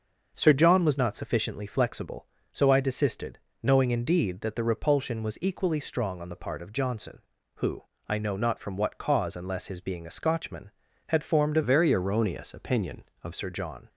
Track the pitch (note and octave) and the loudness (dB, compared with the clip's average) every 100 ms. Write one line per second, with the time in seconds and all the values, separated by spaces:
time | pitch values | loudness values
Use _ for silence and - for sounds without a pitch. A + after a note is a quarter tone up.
0 | _ _ _ - - C3+ E3 F#3 E3 C#3 | _ _ _ 4 4 8 6 6 4 2
1 | A#2+ - - A#2 - D#2 G2+ - A#2+ - | 0 -2 -2 0 0 -6 -4 0 0 -2
2 | F2 - _ _ _ - C3+ C3+ C3 - | -8 -10 _ _ _ 2 4 4 2 0
3 | C3+ - C#2 - _ _ A#2 C3+ B2+ A#2+ | 0 -2 -10 -10 _ _ 2 4 4 0
4 | B2 F3 G2+ F2+ A2+ A2+ A2+ A2+ - C#3+ | 2 2 2 -2 -4 -2 0 0 2 2
5 | - A2+ A2 - F#3+ - F3+ D#3 - - | 0 -4 -4 -2 -4 0 -2 -2 -4 -4
6 | G#2 F#2 F2 F2 - D2+ F2+ B2 C3 A#2 | -4 -4 -8 -8 -6 -6 -6 -2 -2 -4
7 | - - _ _ _ - G#2+ C#2 _ _ | -10 -14 _ _ _ -4 -2 -2 _ _
8 | - G#2+ G#2+ G2 A#2 - - F#2+ G#2 - | -4 -2 -2 0 0 -2 -6 -2 -2 -2
9 | - C3 F2 F2 F#2 F#2 - F2+ - F2 | 0 0 0 -4 -4 -4 -4 -6 -6 -6
10 | E2 - D#3+ D#3+ - D#2+ E2 _ _ _ | -8 -4 -2 -2 -6 -10 -12 _ _ _
11 | - D#3+ - D#3 D3+ D3+ A#2+ C#3 E3+ G#2 | -2 -2 2 2 4 2 4 4 4 2
12 | F#2 G#2+ G#2+ D#2 - - - B2 F2 - | 2 0 0 -2 -10 -14 -2 -2 -2 -8
13 | - _ F#2 - F#2+ F2+ E2+ B1+ - | -16 _ -10 -6 -6 -6 -6 -8 -16